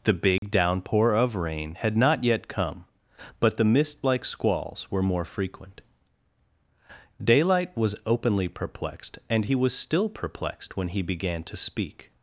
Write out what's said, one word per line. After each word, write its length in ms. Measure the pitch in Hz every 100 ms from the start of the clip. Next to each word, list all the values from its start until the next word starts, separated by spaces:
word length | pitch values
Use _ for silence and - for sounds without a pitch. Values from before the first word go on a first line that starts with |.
The 100 | -
big 360 | 92 98 95 101
downpour 640 | 101 87 92 - 107 113
of 220 | 107 123
rain 400 | 107 82 78 78
had 240 | 87 110 107
not 260 | 131 151
yet 240 | 120 110 -
come, 380 | - 85 82 - _ _ - - -
but 160 | 113 -
the 80 |
mist 420 | 107 123 151 -
like 220 | 131 127 -
squalls 680 | - 113 85 - - -
were 100 | 95
more 220 | 95 90
frequent. 560 | 87 - 95 - 92 - _ _ _ _ _ _ _ _ _ _ _ - - _
Daylight 500 | 104 127 175 185 180
was 220 | - 110 101 -
openly 420 | 117 123 101 92
perplexed, 720 | - - - 80 - - - _
and 160 | 113
he 100 | 107
was 240 | 131 127 -
still 320 | - 165 214
perplexed 680 | 220 82 - 78 - - -
when 120 | 90
he 160 | 95
began 400 | 90 87 92 85
to 120 | 82 98
speak. 540 | - - 85 - - _